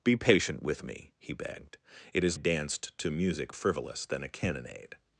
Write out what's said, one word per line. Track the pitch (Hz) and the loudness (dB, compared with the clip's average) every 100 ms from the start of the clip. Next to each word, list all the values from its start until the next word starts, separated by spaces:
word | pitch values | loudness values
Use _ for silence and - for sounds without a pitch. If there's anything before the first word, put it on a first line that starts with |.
"Be | - 120 | 4 4
patient | - 95 - 76 | 8 8 6 -4
with | 71 71 | -4 -4
me," | 64 - - _ | -6 -12 -16 _
he | - | -12
begged. | 71 - - - - _ - - | -8 -8 -10 -16 -20 _ -20 -4
"It | 92 | 2
is | 90 | 2
danced | 82 85 82 76 - - - | 2 0 0 -2 -6 -8 -6
to | 85 | -4
music | 78 92 76 65 | 0 0 0 -6
frivolous | - 101 71 60 - - | -2 -2 0 -6 -10 -6
than | 69 | -6
a | 69 | -6
cannonade." | - 95 67 58 - - - _ | -4 -2 -2 -8 -14 -16 -20 _